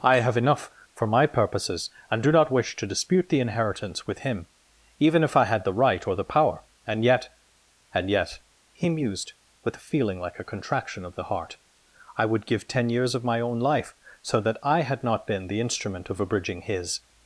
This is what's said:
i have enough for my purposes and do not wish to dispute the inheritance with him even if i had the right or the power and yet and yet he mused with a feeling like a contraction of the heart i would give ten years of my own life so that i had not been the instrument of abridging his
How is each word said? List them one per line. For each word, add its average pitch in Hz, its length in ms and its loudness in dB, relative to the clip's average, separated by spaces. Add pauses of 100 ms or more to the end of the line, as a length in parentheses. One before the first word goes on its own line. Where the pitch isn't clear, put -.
i 127 180 6
have 117 140 2
enough 123 360 2 (240)
for - 100 0
my 120 220 4
purposes 101 640 -2 (180)
and 110 140 -2
do 143 80 6
not 156 180 4
wish 127 260 0
to - 120 -6
dispute 175 420 0
the 151 100 2
inheritance 110 680 -4
with - 120 -4
him 107 280 -6 (500)
even 160 260 6
if 147 140 4
i 127 80 8
had 104 180 0
the 95 100 0
right 107 340 2
or 98 80 0
the 95 100 -2
power - 380 0 (240)
and 110 160 -2
yet 123 260 4 (640)
and 92 160 -2
yet 98 300 0 (320)
he - 180 -2
mused 139 440 -4 (300)
with 117 120 -2
a - 100 -20
feeling 107 340 -2
like 87 200 -8
a - 100 -12
contraction 104 560 -6
of 87 100 -12
the - 140 -10
heart 87 280 -6 (600)
i 113 80 0
would 110 220 -2
give 110 200 -2
ten 120 220 -2
years 120 240 0
of 120 100 -4
my 117 160 -2
own 120 200 -4
life 135 340 -2 (300)
so - 180 0
that 110 220 0
i 151 180 2
had 131 220 -4
not 113 240 -2
been 95 200 -4
the 101 140 -2
instrument 101 480 -6
of 95 100 -4
abridging 95 420 -2
his 90 400 -6 (240)